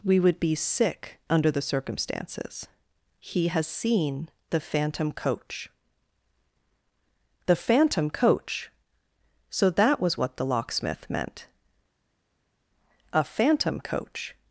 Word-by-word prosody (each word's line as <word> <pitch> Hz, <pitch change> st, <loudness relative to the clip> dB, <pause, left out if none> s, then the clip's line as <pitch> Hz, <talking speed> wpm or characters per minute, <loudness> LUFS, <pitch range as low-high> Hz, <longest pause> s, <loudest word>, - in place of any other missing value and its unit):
We 190 Hz, -2 st, +5 dB
would 180 Hz, -2 st, +4 dB
be 160 Hz, -2 st, +1 dB
sick 190 Hz, +6 st, -1 dB
under 155 Hz, -1 st, +4 dB
the 140 Hz, -1 st, -2 dB
circumstances. 135 Hz, -1 st, -4 dB, 0.5 s
He 170 Hz, -1 st, -1 dB
has 160 Hz, -2 st, 0 dB
seen 160 Hz, -6 st, -1 dB, 0.2 s
the 165 Hz, -, +1 dB
phantom 150 Hz, 0 st, -2 dB
coach." -, -, -5 dB, 1.8 s
The 180 Hz, -1 st, +6 dB
phantom 230 Hz, -, +3 dB
coach! 235 Hz, +9 st, +1 dB, 0.8 s
So 195 Hz, -3 st, +3 dB
that 220 Hz, -, +4 dB
was 175 Hz, -2 st, +1 dB
what 130 Hz, 0 st, -2 dB
the 130 Hz, -, -2 dB
locksmith 125 Hz, -3 st, -2 dB
meant. -, -, -5 dB, 1.7 s
A 155 Hz, -, +4 dB
phantom 280 Hz, -, +2 dB
coach! -, -, -6 dB
165 Hz, 110 wpm, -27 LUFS, 150-195 Hz, 1.8 s, The